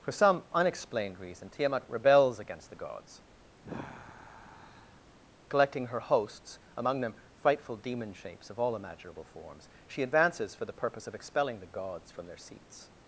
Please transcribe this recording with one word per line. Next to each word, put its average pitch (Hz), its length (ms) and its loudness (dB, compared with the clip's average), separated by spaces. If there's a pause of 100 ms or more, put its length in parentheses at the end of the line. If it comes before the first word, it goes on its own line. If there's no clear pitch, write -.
For - 100 -4
some 190 400 6
unexplained 113 680 0
reason 90 320 -14
Tiamat 139 360 0
rebels 127 520 6
against 90 320 -12
the - 40 -14
gods. 67 460 -12 (2250)
Collecting 139 380 2
her 117 140 -4
hosts, - 580 -2 (180)
among 127 240 0
them 113 160 -4 (180)
frightful 143 440 2
demon 117 340 -6
shapes - 380 -14
of 104 80 -10
all 120 180 2
imaginable 85 480 -12
forms, 78 460 -18 (160)
she - 160 -4
advances 143 520 2
for 110 120 -8
the - 80 -12
purpose 113 320 -6
of 104 80 -10
expelling 123 460 -4
the 92 60 -14
gods 95 460 -10
from 87 140 -12
their 85 100 -14
seats. - 540 -20 (180)